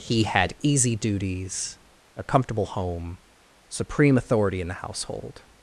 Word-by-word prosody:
He 115 -2 +2
had 105 - +2
easy 135 -5 +4
duties, 95 -3 -3 0.4
a - - -9
comfortable 120 -8 +1
home, 85 -2 -6 0.5
supreme 145 -3 +3
authority 105 -6 +1
in 85 - -7
the 90 - -8
household. - - -8
105 Hz, 130 wpm, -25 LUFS, 95-125 Hz, 0.5 s, easy